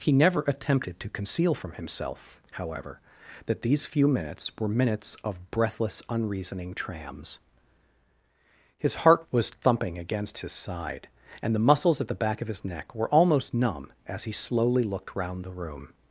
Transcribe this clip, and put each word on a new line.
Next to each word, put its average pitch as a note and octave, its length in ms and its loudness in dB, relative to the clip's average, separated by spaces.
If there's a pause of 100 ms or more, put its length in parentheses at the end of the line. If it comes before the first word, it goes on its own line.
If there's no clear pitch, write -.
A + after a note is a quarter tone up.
He D#3 100 4
never D#3 360 6
attempted C3+ 520 -2
to G#2+ 100 -8
conceal E3 440 0
from F2 200 -6
himself, - 680 -6 (120)
however, D#2+ 480 -8 (440)
that A2 160 -2
these C#3 240 4
few C#3+ 220 4
minutes E2+ 500 0
were G#2+ 100 -2
minutes A2 560 0
of F#2 280 -6
breathless, A2 580 0
unreasoning F#2+ 640 -2
trams. D#2 640 -8 (1400)
His - 160 0 (100)
heart E3 260 8
was A#2+ 200 2
thumping G2+ 480 0
against G#2 420 -2
his F2 100 -4
side, E2 560 -4 (360)
and A2 100 2
the A2 140 4
muscles D3+ 340 2
at A2 60 -4
the G#2 80 -6
back G#2+ 260 -4
of A2 60 -6
his G#2+ 180 -10
neck F2 300 -10
were A2+ 140 -4
almost D#3 440 4
numb G#2 380 -2 (160)
as G2 160 -4
he A2 80 -2
slowly B2 500 2
looked G2 340 -4
round F#2 280 -4
the F#2 100 -10
room. D2+ 400 -10 (180)